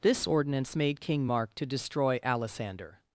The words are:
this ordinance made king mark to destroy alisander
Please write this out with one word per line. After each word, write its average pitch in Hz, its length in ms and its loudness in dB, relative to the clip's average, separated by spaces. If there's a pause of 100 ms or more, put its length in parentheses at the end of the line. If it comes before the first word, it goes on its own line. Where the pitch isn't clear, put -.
this 240 240 2
ordinance 143 500 0
made 147 280 2
king 147 260 0
mark 117 300 0
to - 100 -6
destroy 131 540 0
alisander 110 760 -4 (180)